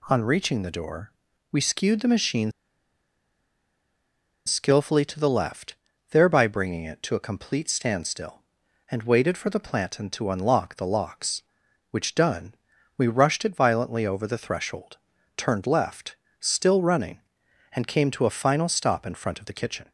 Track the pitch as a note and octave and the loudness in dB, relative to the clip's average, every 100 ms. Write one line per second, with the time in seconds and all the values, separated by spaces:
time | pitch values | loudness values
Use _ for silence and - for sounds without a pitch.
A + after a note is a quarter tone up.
0 | - C3 A2 E3+ - A#2+ F2+ E2+ D#2+ E2 | 2 0 2 0 0 -4 -4 -6 -8 -10
1 | G2+ _ _ _ _ D3 - - G3 A3 | -12 _ _ _ _ -2 -2 0 0 2
2 | A#3+ A#3 - A#2+ A2 - _ _ _ _ | 2 2 0 -2 -2 -4 _ _ _ _
3 | _ _ _ _ _ _ _ _ _ _ | _ _ _ _ _ _ _ _ _ _
4 | _ _ _ _ - - - C#3 - D3+ | _ _ _ _ -6 -2 4 4 4 0
5 | D3 D#3 D3 A#2+ E2 - - - _ _ | 0 0 2 2 0 -6 -18 -20 _ _
6 | _ D#3 F3+ D#3 A2+ G#2 F#2 E2+ D#2+ - | _ 6 6 6 4 2 -2 -4 -8 -10
7 | - A2 - G2 - C#3 D#3+ - B2 F#2+ | -6 -4 -4 -8 -4 -6 -4 -4 -2 -4
8 | E2 - E2+ - _ _ _ _ _ B2 | -4 -8 -10 -14 _ _ _ _ _ -6
9 | A2+ A#2+ D3 F3+ G#3+ G3+ - A2+ F2+ - | 4 4 4 0 -4 -4 -2 -2 -2 -6
10 | G2+ - G#2 F#2 G2+ A#2+ F2 - F#2 G#2 | -8 -4 -4 0 2 2 2 -8 -2 -2
11 | E2+ - - - _ _ _ _ _ A2 | -2 -8 -8 -8 _ _ _ _ _ -6
12 | - - E3 F2 F#2 _ _ _ _ - | -2 0 0 0 -10 _ _ _ _ 0
13 | A#2+ A#2 D3 - A3 F3+ B2+ A2+ A#2+ A#2 | 0 4 4 4 -4 2 2 4 0 -2
14 | G#2+ G2 G#2+ A#2 - E2+ - F#2+ - - | -2 -2 -4 -6 -4 -6 -4 -10 -14 -20
15 | _ _ _ - - G#2+ A#2+ D#3 F#2+ - | _ _ _ -4 0 0 2 0 0 -6
16 | - - _ _ - - F#3 F#3+ E3+ E3+ | -18 -20 _ _ -4 0 4 4 2 0
17 | F2 F#2 _ _ _ _ _ - A#2+ D#3+ | -2 -10 _ _ _ _ _ -6 0 2
18 | C#3+ - A#2 - C3+ C#3+ E3+ - B2 F2 | 2 2 0 2 0 2 0 0 0 0
19 | F#2+ F2 F#2+ F2 G2+ - A#2+ - - | -4 -6 -6 -6 -12 -8 -8 -8 -14